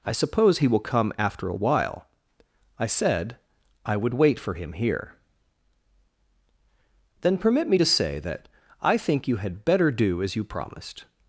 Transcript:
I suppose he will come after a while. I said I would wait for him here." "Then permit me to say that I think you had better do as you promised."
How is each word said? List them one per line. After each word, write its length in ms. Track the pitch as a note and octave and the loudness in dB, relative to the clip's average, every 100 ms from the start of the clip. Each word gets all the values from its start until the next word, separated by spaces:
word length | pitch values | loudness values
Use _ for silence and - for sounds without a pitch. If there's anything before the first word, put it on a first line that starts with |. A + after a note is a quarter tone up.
I 60 | - | -6
suppose 460 | - D3 - A3 E3+ | -2 -2 4 4 4
he 100 | C3+ | 4
will 120 | A2 | 2
come 340 | - A#2+ G#2+ - | 2 0 0 0
after 300 | A#2+ - F2+ | -4 -2 -6
a 60 | |
while. 540 | F#2+ G#2+ C#3+ - - _ _ _ _ _ _ _ - | -2 0 0 -2 -6 _ _ _ _ _ _ _ -6
I 80 | A2+ | -4
said 520 | - G#3 F2+ G2+ A#2+ _ _ _ _ | 0 0 0 -4 -10 _ _ _ _
I 120 | - G#2 | -4 -2
would 180 | A#2 | 0
wait 260 | B2 D3+ B2+ | 4 4 4
for 140 | - | -4
him 180 | F2 D#2 | -6 -8
here." 440 | D#2 A#2 D#2+ - _ _ _ _ _ _ _ _ _ _ _ _ _ _ _ _ _ _ _ _ _ | -4 -2 -2 -8 _ _ _ _ _ _ _ _ _ _ _ _ _ _ _ _ _ _ _ _ _
"Then 160 | E3+ F#3+ | 0 2
permit 300 | A3+ B3+ E4 | 2 2 2
me 100 | F#3 | 2
to 80 | |
say 340 | E3 - D2+ C#2+ | 4 2 -2 -4
that 300 | E2+ - _ _ _ _ | -6 -8 _ _ _ _
I 160 | D#3 A3+ | 0 0
think 300 | - C#3+ - | 2 0 0
you 100 | A2 | -2
had 280 | G2 F2+ | -4 -4
better 260 | - F#3 D#3+ | 0 2 2
do 300 | A#2+ G#2 F2 | 2 0 2
as 140 | F#2+ | -2
you 80 | A2 | -4
promised." 640 | G2+ - - - - - - _ | -6 -8 -10 -12 -16 -18 -20 _